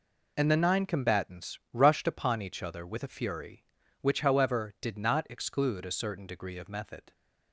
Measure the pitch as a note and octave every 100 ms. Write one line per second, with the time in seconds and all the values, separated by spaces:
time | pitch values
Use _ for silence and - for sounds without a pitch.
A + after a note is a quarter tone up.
0 | _ _ _ - D3+ D#3 F3 F#3+ G3 D3+
1 | B2 G#2 - F2+ - - _ A#2 C#3 D#3
2 | - - C3 A2+ F#2+ - F2+ E2+ F2 A2
3 | - - A2 E2 E2 G2+ _ _ _ _
4 | C3+ - C#3+ C3+ C3 B2 G#2+ - A#2 G#2
5 | A2 C#3 - B2+ - - C#3 F#2+ F2+ -
6 | A2 F#2+ F#2+ F#2 F#2+ F2+ E2+ G2+ G2+ D#2
7 | - _ _ _ _